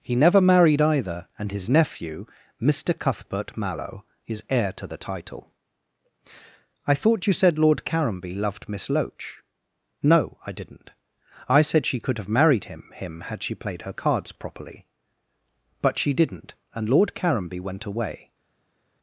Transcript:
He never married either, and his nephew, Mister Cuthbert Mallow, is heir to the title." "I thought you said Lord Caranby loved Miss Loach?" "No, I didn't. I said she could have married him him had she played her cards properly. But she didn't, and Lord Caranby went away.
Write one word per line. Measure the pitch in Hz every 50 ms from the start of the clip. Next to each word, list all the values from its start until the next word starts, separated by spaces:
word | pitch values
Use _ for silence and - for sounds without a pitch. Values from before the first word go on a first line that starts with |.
He | _ - 123
never | 123 139 175 175 202
married | 185 185 185 180 175 160 147 139
either, | 151 156 156 143 104 92 85 87 - _ _
and | - 107 101
his | 98 101 92 107
nephew, | 131 160 156 - - - - 80 78 85 104 _ _ _ _ _ _ _
Mister | 107 135 147 - - - 170
Cuthbert | _ - 139 120 - - _ - 98 107 - -
Mallow, | 110 107 95 87 73 67 - - 101 _ _ _ _ _
is | - 113 104 - -
heir | 135 123 107 95 -
to | - 95
the | - 80
title." | - - - 95 90 - - - 60 - _ _ _ _ _ _ _ _ _ _ _ _ _ _ _ _ - - - - - - _ _ _ _ _ _
"I | - 143
thought | - - 220 226 196 -
you | 208 180
said | - - 180 156 151
Lord | 156 156 151 127 _
Caranby | - 165 165 156 120 98 92 87 90 90
loved | 98 104 104 98 - -
Miss | - 101 98 - -
Loach?" | 135 156 120 - _ _ - - - - _ _ _ _ _ _ _ _ _ _ _ _
"No, | - 147 165 165 104 - - _ -
I | - 95
didn't. | 107 90 - - - _ - _ _ _ _ _ _ _ _ _ - -
I | - 127 147
said | 156 - - 156 135
she | - - 117
could | - - 110
have | 110 95 98 107 123
married | 151 165 135 104 -
him | - 85 80 - - -
him | - 98 87 78 82
had | - - 110 98 -
she | - 110 _
played | - 107 92 85 -
her | 98 98
cards | - - 151 135 104 87 -
properly. | - _ - 90 _ - - - - - _ _ _ _ _ _ _ _ _ _ _ _ _ _ _ _ _ _ _ _ -
But | 135 123 -
she | - 143 135
didn't, | 147 165 131 92 80 - - - _ _ _ _
and | 113 110 107
Lord | 127 165 208 - _
Caranby | - - 175 139 107 90 82 92 90
went | 90 95 92 95 -
away. | 104 98 113 113 85 - - - _ _ _ _ _ _ _ _ _ _ _ _ _ _ _